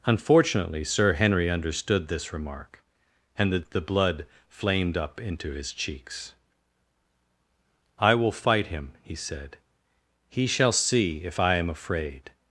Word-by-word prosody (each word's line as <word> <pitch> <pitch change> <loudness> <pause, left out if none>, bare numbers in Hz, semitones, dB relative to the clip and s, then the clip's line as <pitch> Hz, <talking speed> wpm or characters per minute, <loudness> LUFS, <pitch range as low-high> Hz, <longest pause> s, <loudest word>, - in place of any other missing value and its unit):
Unfortunately 110 - +3
Sir 100 +6 +3
Henry 95 -5 +3
understood 80 +2 -1
this - - -6
remark, 75 -3 -11 0.5
and 100 -2 +1
the 90 -3 -2
the 90 -5 -4
blood 95 -6 0 0.2
flamed 95 -4 -1
up 85 - -6
into 85 -8 -7
his 70 -1 -7
cheeks. - - -8 1.7
"I 105 +2 +7
will 115 -2 +2
fight 105 -2 +1
him," 75 -8 -10
he - - -12
said; 70 0 -9 0.7
"he 130 +1 -1
shall 125 0 +4
see 110 -9 +3
if 90 +4 -9
I 90 -1 +4
am 85 0 -2
afraid." 75 -4 -7
90 Hz, 135 wpm, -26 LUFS, 80-105 Hz, 1.7 s, I